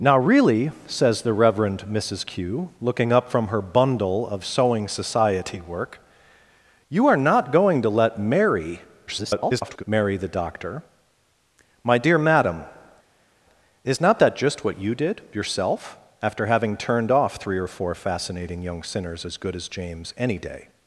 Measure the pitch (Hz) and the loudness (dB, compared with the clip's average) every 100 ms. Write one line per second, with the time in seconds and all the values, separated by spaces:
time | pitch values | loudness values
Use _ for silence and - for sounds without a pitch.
0 | 127 135 131 277 226 110 147 - - - | 6 4 6 6 6 4 0 -6 -12 2
1 | 131 107 120 107 113 104 104 95 98 107 | 2 2 0 4 4 4 -2 -2 -4 -6
2 | - 98 - - 87 123 180 _ 120 123 | -4 -8 -8 -6 -4 -4 -8 _ -4 0
3 | 117 123 - 123 107 107 95 123 135 120 | 4 2 4 -2 0 -2 0 2 2 2
4 | 98 95 117 101 - - 123 113 104 - | 0 -2 -2 -6 -4 0 2 2 -4 -8
5 | - 120 110 95 - 92 85 87 123 - | -4 2 2 2 -4 -12 -10 -8 -8 -12
6 | _ _ _ _ _ _ _ _ _ 160 | _ _ _ _ _ _ _ _ _ 2
7 | 277 175 139 233 - 151 202 147 110 107 | 4 4 4 2 4 4 4 4 2 4
8 | 113 104 104 160 214 107 80 87 - _ | 2 2 0 2 2 0 -4 -10 -16 _
9 | - - 107 104 - 127 - - - 107 | -12 -10 -4 -2 -2 -2 -4 -10 -2 0
10 | 101 98 92 92 85 - 87 127 - _ | 0 -2 -4 -4 -4 -6 -10 -10 -14 _
11 | _ _ _ _ _ _ _ _ 120 120 | _ _ _ _ _ _ _ _ 2 4
12 | 135 170 156 156 101 82 78 - - _ | 4 4 4 4 2 -2 -10 -20 -20 _
13 | _ _ _ _ _ _ _ _ 123 131 | _ _ _ _ _ _ _ _ -6 0
14 | 175 226 135 - 139 - 104 90 101 120 | 2 4 4 4 -2 0 -4 -2 -4 -2
15 | 156 - - 107 98 - 95 214 - - | -4 -4 -8 -8 -4 -2 -2 -2 -6 -20
16 | _ _ 107 - 110 113 110 104 - 117 | _ _ -4 -2 0 2 2 -4 -2 -2
17 | 113 135 117 - 104 92 90 - 92 85 | 2 2 0 -4 -6 -4 -4 -4 -6 -4
18 | 98 90 - 90 87 87 90 85 - 107 | -6 -6 -6 -8 -8 -8 -8 -8 -8 -8
19 | 87 82 90 - 95 92 - - 87 82 | -8 -10 -12 -8 -8 -8 -10 -10 -10 -10
20 | 82 - 123 90 78 67 - _ | -14 -6 -4 -4 -8 -14 -20 _